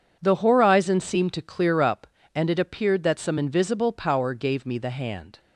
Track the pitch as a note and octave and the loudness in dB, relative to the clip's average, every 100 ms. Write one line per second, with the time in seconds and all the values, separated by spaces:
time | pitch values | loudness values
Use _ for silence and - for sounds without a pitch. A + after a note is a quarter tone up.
0 | _ _ F#3 F#3+ A3 B3+ G#3+ F#3+ F3+ F#3 | _ _ 0 2 4 6 6 4 4 0
1 | - G3 F3+ - - - F3 E3 C3+ G#2+ | 0 -2 -2 -4 -10 -2 0 2 2 0
2 | - _ _ D3+ E3 E3+ F3 - G#3 F#3+ | -10 _ _ -4 -2 -2 -4 -2 -2 0
3 | E3 D#3 - D#3 C#3+ D#3+ F#3 A3 A#3 A3+ | 0 -2 -4 -4 -2 -2 -2 -2 -4 -4
4 | E3+ C3+ B2+ B2 C3+ C3+ B2+ A#2+ B2 B2+ | -2 -2 -2 -4 -4 -4 -4 -6 -6 -6
5 | B2 F#2+ D#2+ - _ | -8 -8 -12 -20 _